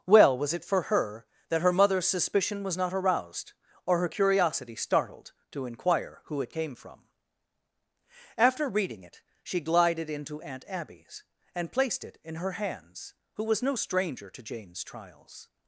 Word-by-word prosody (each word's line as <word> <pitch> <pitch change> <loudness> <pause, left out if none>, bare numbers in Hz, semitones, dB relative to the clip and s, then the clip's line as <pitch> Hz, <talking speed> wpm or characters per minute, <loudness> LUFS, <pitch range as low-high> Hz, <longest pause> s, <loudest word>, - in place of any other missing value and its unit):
Well 205 -9 +10
was 145 +4 -1
it 175 - -5
for 190 -3 +1
her 115 - -1 0.2
that 165 -1 +1
her 180 +1 +5
mother's 190 -1 +5
suspicion 200 +2 +1
was 190 -3 -2
not 185 0 -1
aroused, 185 - -1 0.3
or 180 -1 +3
her 175 -1 0
curiosity 180 - +2
startled - - -1 0.2
to 135 -2 -5
inquire 145 +9 -1
who 145 -3 -4
it 125 - -6
came 160 -5 -4
from. - - -18 1.3
After 255 +5 +4
reading 190 - -2
it, 85 - -20 0.2
she 180 - -2
glided 165 0 +2
into 150 0 -6
Aunt 130 -2 -10
Abby's, 155 - -9 0.3
and 175 -1 -4
placed 265 -4 +1
it - - -14
in 160 0 -9
her 185 +3 -3
hands, 90 - -7 0.2
who 215 - -4
was 220 0 +1
no 275 +1 +1
stranger 180 - -2
to 125 - -14
Jane's 95 -6 -8
trials. - - -15
175 Hz, 165 wpm, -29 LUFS, 135-195 Hz, 1.3 s, Well